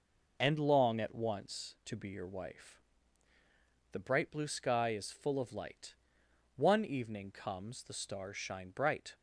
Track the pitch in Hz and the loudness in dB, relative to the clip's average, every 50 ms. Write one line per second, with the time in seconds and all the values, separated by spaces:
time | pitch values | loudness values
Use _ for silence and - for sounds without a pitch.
0 | _ _ _ _ _ _ _ _ 123 139 160 151 147 143 147 139 127 117 113 113 | _ _ _ _ _ _ _ _ 4 4 4 4 6 6 8 8 8 6 4 2
1 | 110 - - 120 113 113 104 98 - - - - - - - _ _ - 120 104 | -2 -2 -2 -2 0 0 0 -2 -6 -10 -10 -10 -10 -12 -14 _ _ -10 -8 -8
2 | 104 101 95 98 90 90 98 95 87 71 - - - - - - _ _ _ _ | -8 -8 -6 -6 -8 -6 -6 -8 -8 -8 -10 -14 -18 -20 -20 -20 _ _ _ _
3 | _ _ _ _ _ _ _ _ _ _ _ _ _ _ _ _ _ _ - 117 | _ _ _ _ _ _ _ _ _ _ _ _ _ _ _ _ _ _ -8 -8
4 | - - 131 147 - - - 151 151 147 - - - 139 120 117 117 117 110 101 | 0 2 2 2 2 0 -4 -4 -4 -2 -4 -2 0 2 2 4 2 2 0 -2
5 | 95 - - - - 147 139 135 127 - 107 101 85 - - _ - - - _ | -4 -8 -12 -4 -2 0 0 0 -2 -2 -4 -8 -8 -8 -12 _ -18 -18 -18 _
6 | _ _ _ _ _ _ _ _ _ _ _ - 135 180 202 220 214 - 143 131 | _ _ _ _ _ _ _ _ _ _ _ 4 6 6 6 6 4 0 -2 -2
7 | 117 110 110 101 98 98 - - - 107 98 92 95 110 123 - - - 95 - | -2 -4 -6 -8 -8 -10 -12 -6 -4 -4 -4 -4 -6 -8 -10 -12 -12 -10 -8 -8
8 | - - 104 98 95 101 101 - - - 98 95 92 92 - - 131 151 131 - | -6 -6 -6 -6 -6 -6 -6 -6 -6 -6 -6 -6 -8 -10 -2 2 2 2 2 0
9 | _ - - _ | _ -14 -14 _